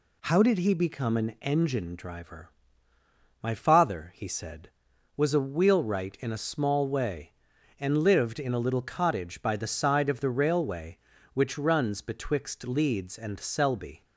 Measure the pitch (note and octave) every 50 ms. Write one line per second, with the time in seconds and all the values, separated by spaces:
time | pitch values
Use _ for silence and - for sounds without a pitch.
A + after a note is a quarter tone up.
0 | _ _ _ _ - - D#3+ F#3 G#3+ B3 A3+ F3+ F3 G3+ G3 D#3+ F3 D#3 - -
1 | C3+ A#2 A2+ A2+ A2 A2+ A2+ _ - C#3 D3 D#3+ E3+ D3+ B2+ G#2+ F2 E2+ F2 F2+
2 | - F2 F2 E2+ E2+ - D#2+ D#2+ D#2+ - _ _ _ _ _ _ _ _ _ _
3 | _ _ _ _ _ _ _ _ - A2+ A2+ - - D#3 D#3 E3+ E3+ A2+ F#2+ D#2+
4 | D#2 F2 _ - G#2 F#2 - - - D#2+ D#2 D#2+ D#2+ - _ _ _ _ _ _
5 | _ _ _ - D3 C#3+ C#3+ D3 C3+ C3+ C#3 D#3 F#3 G3 G3 F3+ C3+ G#2+ G#2 F#2+
6 | F#2+ G2 - _ - A#2 A2 G#2+ - - - - C#3+ C#3+ C#3+ C#3+ C#3+ C3+ C#3 C#3
7 | B2+ G#2+ F2+ D#2 D2+ - _ _ _ _ _ _ _ _ _ _ C#3 C#3 D3 D3+
8 | D#3+ F#3+ G3 D#3 A#2+ A2+ A#2 - C#3 B2+ B2 A#2+ A#2+ B2+ B2+ B2+ B2 - - -
9 | F3 E3+ C3+ G2 F2 F2 - - - A#2+ G#2+ G2+ A2+ G#2+ - - - C#3+ C#3+ D3
10 | C#3+ C#3 C#3 A#2 - C3 A#2+ B2+ C#3+ D#3 E3+ F3 D#3 A2 F2+ E2+ D#2 E2+ - _
11 | _ _ _ _ - _ _ C3 C#3 - - D3 C#3+ D#3+ E3 D#3 C3 G#2+ G2+ -
12 | - - A2 - - - D3+ C#3 - - - _ - B2 B2 C#3 D#3 D3 A#2+ G2
13 | F2+ F#2 - - A2+ G#2+ G2+ F#2 - - - - D3 C#3 B2+ G2 E2 C#2+ D2 -
14 | _ _ _